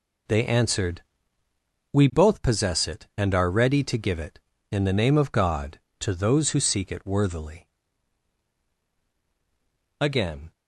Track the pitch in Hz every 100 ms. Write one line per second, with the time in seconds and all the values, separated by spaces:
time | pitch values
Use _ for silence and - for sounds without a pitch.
0 | _ _ - 107 127 117 113 - 90 85
1 | _ _ _ _ _ _ _ _ _ 143
2 | 139 156 202 - - 107 95 87 - 78
3 | - - 98 92 90 98 127 143 131 120
4 | 101 82 78 _ _ _ _ 101 98 98
5 | 120 151 143 117 90 76 71 - _ _
6 | - 87 101 147 143 147 - 104 92 -
7 | - 98 101 85 78 82 _ _ _ _
8 | _ _ _ _ _ _ _ _ _ _
9 | _ _ _ _ _ _ _ _ _ _
10 | 147 135 90 73 80 _